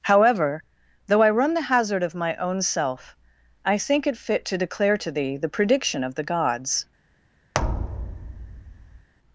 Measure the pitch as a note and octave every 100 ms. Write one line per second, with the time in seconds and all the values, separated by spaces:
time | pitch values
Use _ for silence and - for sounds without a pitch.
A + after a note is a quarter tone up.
0 | - G3+ A3+ G#3+ D3 D3+ _ _ _ _
1 | - G#3 G#3+ G#3+ C#4+ E4 C4 B3 G#3+ G3
2 | F3 F3 E3+ - F3+ F#3+ F#3 F3 C#3 B2+
3 | - _ _ _ _ _ - G3+ - C#4+
4 | C#4+ A3+ - G#3 - F#3 F3+ - G3+ G#3
5 | E3+ D3 C3+ C#3 D3+ - G#3 A#3+ - D3
6 | B2+ B2+ D3 E3+ C#3+ A#2+ C3 - - _
7 | _ _ _ _ _ - - - - -
8 | - - - - - - - - - -
9 | _ _ _